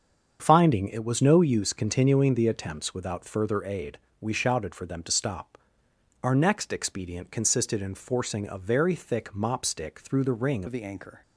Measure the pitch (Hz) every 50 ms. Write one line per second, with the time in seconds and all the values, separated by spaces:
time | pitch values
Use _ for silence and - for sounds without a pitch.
0 | _ _ _ _ _ _ _ _ - - 156 170 175 160 127 95 95 95 - 113
1 | 110 117 120 - 131 139 160 175 180 143 120 107 98 - - - 113 104 - 135
2 | 131 135 139 135 139 139 127 117 113 113 107 - - 87 78 76 - - _ 92
3 | 90 92 87 87 - - - 107 107 104 107 101 90 95 101 95 76 71 - -
4 | _ _ _ _ 104 110 107 - - 127 123 123 101 - - - 92 85 90 85
5 | 82 - - - - 110 92 - - _ - _ _ _ _ _ _ _ _ _
6 | _ _ _ _ - 127 131 135 156 190 214 - - _ - - - - _ 98
7 | 92 87 87 90 90 - - 117 107 - - 123 117 - 123 104 98 98 95 -
8 | - - 127 123 123 - - 104 101 - - 98 92 98 117 135 160 185 175 -
9 | - - 123 110 - - - 98 104 113 127 123 - - - - 78 76 _ -
10 | - - - 135 135 135 123 107 120 143 139 101 90 123 120 123 104 98 101 92
11 | - - - - _ _ _